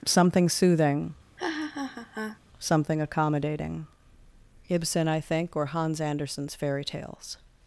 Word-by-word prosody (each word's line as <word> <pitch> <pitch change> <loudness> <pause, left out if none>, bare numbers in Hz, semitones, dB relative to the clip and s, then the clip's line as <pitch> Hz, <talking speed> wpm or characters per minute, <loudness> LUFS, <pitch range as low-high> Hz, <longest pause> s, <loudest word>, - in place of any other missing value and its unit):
"Something 180 -1 +6
soothing, 165 -5 +4 1.5
something 155 -1 +2
accommodating: 150 - -1 0.8
Ibsen, 165 -2 +1
I 155 0 +1
think, 160 +1 -2
or 150 - +1
Hans 160 +1 -2
Andersen's 145 -1 -4
Fairy 140 -1 -3
Tales. - - -8
155 Hz, 95 wpm, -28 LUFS, 145-165 Hz, 1.5 s, Something